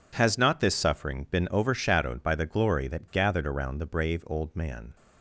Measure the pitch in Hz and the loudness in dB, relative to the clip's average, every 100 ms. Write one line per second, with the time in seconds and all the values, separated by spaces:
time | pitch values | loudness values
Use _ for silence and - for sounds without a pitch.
0 | _ - 117 110 131 160 101 - 85 71 | _ 2 2 4 2 4 2 2 0 0
1 | 76 67 67 87 90 98 117 123 - 87 | -4 -8 -2 0 2 2 0 0 2 2
2 | 65 60 80 78 80 104 110 76 67 80 | 2 -4 -2 0 0 0 2 2 -2 -8
3 | - 95 98 90 73 69 67 69 78 82 | -4 0 2 0 -2 -4 -4 -6 -4 -2
4 | 80 82 - 80 76 82 78 58 58 - | -2 -2 -4 -6 -4 -4 -6 -8 -14 -18
5 | _ _ | _ _